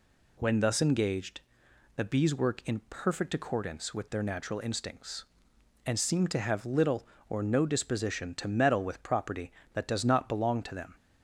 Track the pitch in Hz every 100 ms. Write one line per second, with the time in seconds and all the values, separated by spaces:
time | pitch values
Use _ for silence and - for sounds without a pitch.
0 | _ _ _ - 113 113 110 - 156 120
1 | 104 95 95 - _ _ _ - _ -
2 | 104 135 160 135 127 110 - 110 _ -
3 | 190 - 165 - - 120 92 78 - 107
4 | - 107 104 92 - 107 113 110 - -
5 | - - - _ _ _ _ _ - 113
6 | - 175 175 131 110 104 117 139 156 120
7 | - - _ 107 104 123 156 143 - 117
8 | 107 - 90 90 101 107 139 110 92 -
9 | - 117 - 92 85 - - - - 110
10 | 120 127 - 107 117 117 - 95 90 -
11 | _ _